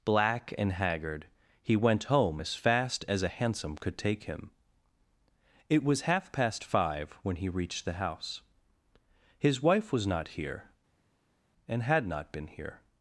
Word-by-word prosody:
Black 110 +2 +3
and 100 -2 0
haggard, 80 -5 -2 0.3
he 115 - +3
went 110 0 +4
home 120 - +3
as 80 +1 -3
fast 125 +2 +2
as 100 -1 +1
a 90 - +2
hansom 90 -6 -2
could - - -6
take 105 0 -2
him. - - -9 1.2
It 155 -2 +6
was 140 -1 +2
half 185 +3 +1
past 120 -6 0
five 75 0 0
when 95 -3 -2
he 95 +1 -3
reached 90 -1 -4
the 90 0 -5
house. 90 -5 -5 1.0
His 145 -2 +3
wife 195 +6 +5
was 125 -7 +1
not 85 -5 -3
here, - - -7 1.0
and 115 +1 -1
had 155 +5 +4
not 75 0 -6
been 75 0 -9
here. - - -12
105 Hz, 155 wpm, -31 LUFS, 85-125 Hz, 1.2 s, It